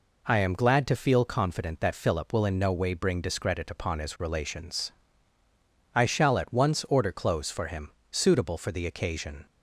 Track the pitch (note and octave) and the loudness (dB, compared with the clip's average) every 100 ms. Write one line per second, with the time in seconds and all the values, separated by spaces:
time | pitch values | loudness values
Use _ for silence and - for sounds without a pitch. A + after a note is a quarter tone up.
0 | _ _ - A2+ F#2+ F#2 A#2+ C3 A#2 C3 | _ _ 0 2 2 2 4 4 2 0
1 | - B2 A#2+ - F#2+ - E2+ E2 F#2 - | 4 4 4 0 -2 -2 -6 -2 -2 0
2 | B2+ E2 - A2+ G#2 F#2+ F#2+ F2+ F#2 F2+ | 0 0 0 0 2 2 0 0 -2 0
3 | G2 F2+ F2 - G2 F2 - - F#2+ D#2 | -2 -2 -4 -2 -2 -2 -6 -6 -4 -4
4 | D2+ - E2+ D#2+ D2 - E2 - - _ | -6 -6 -4 -4 -4 -10 -8 -6 -8 _
5 | _ _ _ _ _ _ _ _ _ A#2+ | _ _ _ _ _ _ _ _ _ 0
6 | B2 - D3 A2+ D#2 B2 C#3+ D#3 - C3+ | 2 4 2 2 0 2 2 0 2 2
7 | G2 - A2 D#2+ - - D#2+ D#2+ D2+ _ | 2 -2 -2 -2 -4 -6 -6 -8 -12 _
8 | _ - F#3+ D#3+ F2+ - - F2+ E2+ - | _ 0 4 4 2 -4 -6 -4 -6 -4
9 | F#2 D#2+ - C#2+ - _ | -4 -4 -8 -12 -18 _